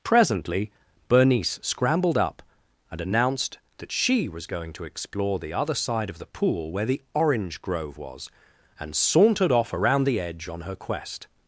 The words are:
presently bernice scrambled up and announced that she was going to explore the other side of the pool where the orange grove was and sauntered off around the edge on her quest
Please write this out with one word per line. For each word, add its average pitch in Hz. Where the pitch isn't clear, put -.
presently 104
bernice 127
scrambled 156
up 92
and 82
announced 117
that -
she 233
was 85
going 82
to 85
explore 98
the 78
other 143
side 113
of 82
the 80
pool 90
where 98
the 131
orange 123
grove 80
was 67
and 76
sauntered 196
off 120
around 120
the 127
edge 85
on 82
her 92
quest -